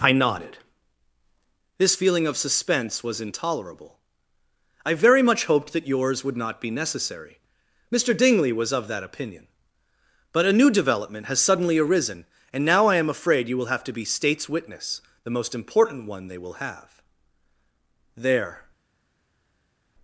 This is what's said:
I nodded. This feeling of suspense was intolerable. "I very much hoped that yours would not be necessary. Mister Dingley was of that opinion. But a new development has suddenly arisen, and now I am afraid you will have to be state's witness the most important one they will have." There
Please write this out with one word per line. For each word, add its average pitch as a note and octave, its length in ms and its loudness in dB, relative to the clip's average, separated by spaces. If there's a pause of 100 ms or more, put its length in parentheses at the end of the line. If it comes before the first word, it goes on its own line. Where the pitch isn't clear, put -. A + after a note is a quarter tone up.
I C3+ 100 6
nodded. A2+ 440 -2 (1200)
This F#3+ 180 2
feeling F3 300 0
of C#3+ 100 -2
suspense C3+ 680 -2
was A#2 180 -6
intolerable. G#2 800 -8 (840)
"I E3 120 0
very A#3+ 260 8
much A#3+ 240 2
hoped D3 280 2
that E3 140 -4
yours C3 360 0
would C3+ 120 -4
not A2+ 240 -6
be A#2 120 -8
necessary. A2+ 680 -8 (540)
Mister A#3+ 200 0
Dingley G3+ 400 4
was A2+ 220 -2
of A#2+ 140 -4
that G#2 160 -8
opinion. F#2+ 420 -14 (880)
But E3+ 140 2
a G3 60 4
new B3+ 180 6
development G#2+ 560 -2
has C3 120 -2
suddenly F3 380 2
arisen, D3 480 0 (260)
and C#3 140 -4
now F#3+ 220 4
I G3 80 2
am D#3 160 0
afraid C3+ 360 0
you B2 100 -4
will B2 100 -4
have B2 160 -4
to B2+ 100 -8
be A2+ 100 -8
state's D3+ 460 -2
witness G#2+ 520 -10 (220)
the A#2+ 140 -6
most A#2 160 -6
important B2+ 540 0
one F#2+ 220 -12
they F#2 100 -14
will F2 140 -14
have." - 500 -14 (1120)
There A#2 480 -2 (1400)